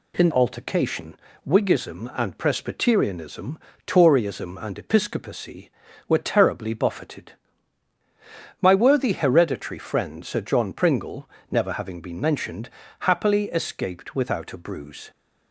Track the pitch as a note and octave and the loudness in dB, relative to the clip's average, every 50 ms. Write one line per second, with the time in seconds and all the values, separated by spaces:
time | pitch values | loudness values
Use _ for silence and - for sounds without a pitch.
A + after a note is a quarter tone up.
0 | _ _ - - F3 E3+ - B2+ B2+ A#2 - A#2+ - - - F3+ C#3 - - - | _ _ 0 2 2 4 4 4 2 2 0 -10 -8 -2 0 0 0 0 -4 -8
1 | E2 D#2 - _ _ - - _ _ B2 D3 G#3+ G#3 F#3+ E3 B2 - - E2 F2+ | -10 -12 -16 _ _ -20 -20 _ _ 2 2 2 4 4 0 0 0 -8 -10 -10
2 | A2 B2 - - A#2+ G2 F2 - - D#3 B2+ - - - F#2+ - - A#3+ A#3 G3+ | -10 -8 -4 -4 -4 -4 -4 -2 -2 -2 -2 -2 -6 -8 -6 0 0 2 2 4
3 | C#3+ G#2 F#2 E2+ D#2+ D2 - - - A#2 D#3+ - - - _ _ _ - - F#3 | 2 0 -2 -6 -8 -10 -10 -10 -8 -8 -8 -10 -14 -20 _ _ _ 2 6 8
4 | F3 E3 D3 B2+ G#2+ G2+ G2 - G2 F2+ F#2 E2+ F#2 G#2+ F#2 - - _ - G#3+ | 8 8 6 4 2 -2 -6 -6 -8 -8 -8 -8 -8 -8 -8 -10 -2 _ 2 2
5 | G#3 - - - - G#2 E2+ - - - - F#2 - _ _ _ _ - - - | 2 2 -8 -8 -8 -8 -14 -12 -14 -14 -14 -16 -16 _ _ _ _ -20 -20 -20
6 | _ _ D#3 D3+ - - - G#3 - A#2 E2+ E2+ G#2+ A2 A2+ A2 C3 A#2+ - - | _ _ 0 0 0 2 4 6 6 6 4 -2 -4 -6 -2 0 -2 -2 -2 -4
7 | F2+ - - - - - - _ _ _ _ _ _ _ _ _ _ _ _ _ | -16 -16 -16 -18 -18 -20 -20 _ _ _ _ _ _ _ _ _ _ _ _ _
8 | _ _ _ _ _ - - - - - - _ - F#3 G3 F#3+ A3+ C4 D4 C4+ | _ _ _ _ _ -20 -20 -20 -20 -20 -8 _ 4 4 6 6 6 4 4 4
9 | - A#3+ - - - C3 B2+ D#3+ F3 - C3+ - - - F#2 - - - - C3 | 2 -2 -2 0 0 4 4 4 4 4 0 -6 -6 -10 -10 -12 -8 -2 -2 -2
10 | G2 D#2+ D2+ D#2+ - - - A#2 G2+ - C#3 B2 A2 G2 - - - E3+ C#3+ A2 | -2 -2 -8 -12 -12 -6 -6 -6 -2 0 0 2 2 0 -2 0 2 2 2 0
11 | - D#2 E2+ B2+ - _ - - _ _ - A#2+ G2+ F#2+ F2+ - G2 F#2+ F2+ F2 | -2 -6 -10 -10 -12 _ -20 -20 _ _ -2 -2 0 0 -4 -6 -6 -8 -8 -10
12 | D#2+ F2+ E2+ F2+ A#2+ D#3+ D3+ - - F#2 E2 F#2+ A#2 - - - - - - _ | -10 -10 -6 -2 0 0 0 0 -4 -8 -8 -10 -10 -12 -16 -20 -20 -20 -16 _
13 | - F#3 F3+ - - G#3 G3+ G#3 G#3 - - E3 - - - - A2+ F#2 F2+ E2+ | 0 0 0 2 2 0 0 0 -2 -2 -4 -4 -6 -6 -6 -6 -6 -6 -6 -10
14 | - - - C#3 B2 - G#2+ E2+ - - - F2+ F2 - G2 D#2 C#2+ D2 D2+ - | -14 -6 -4 -4 -2 -2 -2 -6 -4 -10 -14 -12 -8 -8 -8 -8 -10 -12 -14 -16
15 | - - _ _ _ _ _ _ _ _ | -18 -18 _ _ _ _ _ _ _ _